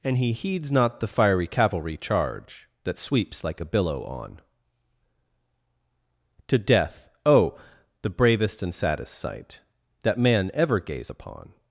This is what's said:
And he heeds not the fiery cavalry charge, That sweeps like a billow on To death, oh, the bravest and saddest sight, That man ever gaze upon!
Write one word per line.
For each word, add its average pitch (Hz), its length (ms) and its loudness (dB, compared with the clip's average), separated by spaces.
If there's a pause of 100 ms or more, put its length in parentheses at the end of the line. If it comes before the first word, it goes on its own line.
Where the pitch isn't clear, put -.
And 131 140 0
he 120 160 0
heeds 160 400 -4
not 123 280 2
the 107 80 -4
fiery 95 400 2
cavalry 82 500 -2
charge, 67 720 -4 (140)
That 90 140 -4
sweeps - 460 -2
like 80 180 -6
a 82 40 -6
billow 78 400 -2
on 52 360 -12 (2000)
To 135 100 2
death, 101 520 0 (160)
oh, 127 320 6 (440)
the 110 80 -4
bravest 110 540 2
and 87 100 -4
saddest 76 440 -4
sight, - 440 -12 (420)
That 110 140 0
man 113 360 2
ever 147 260 0
gaze 67 320 -8
upon! - 440 -16 (180)